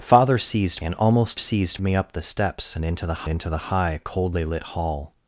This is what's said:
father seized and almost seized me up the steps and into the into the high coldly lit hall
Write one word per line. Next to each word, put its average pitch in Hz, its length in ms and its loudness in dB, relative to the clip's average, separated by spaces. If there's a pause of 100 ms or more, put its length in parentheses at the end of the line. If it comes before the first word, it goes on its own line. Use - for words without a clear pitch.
father 127 380 4
seized 98 440 0
and 85 140 -4
almost 113 440 2
seized 98 440 0
me 95 140 2
up 95 180 0
the - 80 -6
steps - 560 -2
and 80 80 -4
into 85 200 -2
the 82 220 -4
into 80 200 -4
the 78 220 -6
high 87 320 0
coldly 87 420 -2
lit 80 200 -4
hall 80 500 -6 (140)